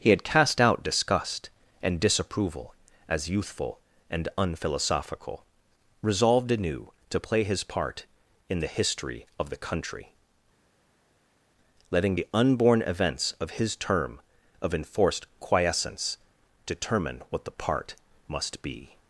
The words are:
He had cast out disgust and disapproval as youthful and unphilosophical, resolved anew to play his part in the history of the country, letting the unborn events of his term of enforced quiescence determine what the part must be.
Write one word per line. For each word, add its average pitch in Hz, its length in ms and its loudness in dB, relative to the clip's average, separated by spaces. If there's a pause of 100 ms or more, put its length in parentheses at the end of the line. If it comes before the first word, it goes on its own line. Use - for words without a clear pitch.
He - 80 6
had 98 140 6
cast - 360 2
out 120 220 6
disgust - 680 -2 (320)
and 90 160 0
disapproval 85 720 -2 (340)
as 80 220 -2
youthful 90 520 -4 (280)
and 82 260 -2
unphilosophical, - 1080 -2 (560)
resolved 117 480 4
anew 87 420 -2 (200)
to 92 80 0
play 110 240 0
his 98 200 -2
part - 440 -6 (420)
in 87 120 -2
the 76 120 -4
history 65 540 -4 (100)
of 71 140 -6
the - 100 -10
country, - 540 -8 (1800)
letting 92 240 2
the 87 220 0
unborn 120 480 6
events 90 580 -2
of - 120 -4
his 110 240 -2
term 69 440 -2 (400)
of 87 140 -2
enforced 85 500 0 (140)
quiescence - 800 -2 (480)
determine 73 640 -2
what - 160 -6
the - 40 -8
part - 440 -6 (340)
must - 320 -8
be. 60 380 -12 (100)